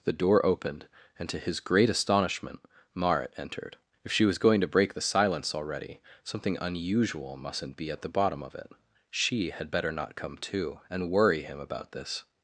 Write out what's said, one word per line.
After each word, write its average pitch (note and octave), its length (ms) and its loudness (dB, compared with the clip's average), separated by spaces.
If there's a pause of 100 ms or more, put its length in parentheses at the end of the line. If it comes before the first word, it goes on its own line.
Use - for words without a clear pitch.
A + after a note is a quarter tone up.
The E2+ 80 2
door F2+ 320 4
opened, D#2 420 -2 (320)
and E2+ 100 -6
to - 80 -6
his E2 220 -4
great G#2 300 6
astonishment - 680 0 (360)
Marit F2 420 0
entered. - 400 -10 (260)
If - 80 -8
she - 140 4
was F#2+ 120 4
going A2 240 6
to F2 60 2
break G2 280 4
the - 80 -8
silence F#2+ 520 0
already, D2+ 460 -6 (240)
something G2+ 380 -4
unusual F2 720 -2
mustn't C#2 400 -8
be D#2 160 -8
at D2 100 -8
the - 60 -8
bottom E2 340 0
of C2+ 140 -12
it. - 140 -12 (400)
She G2 400 -2
had D#2 200 -8
better E2 220 0
not D#2 240 -6
come C#2+ 220 -8
too E2 420 -6 (100)
and F2+ 200 -4
worry F#2 320 4
him C#2+ 180 -10
about C2+ 320 -10
this! - 320 -10 (200)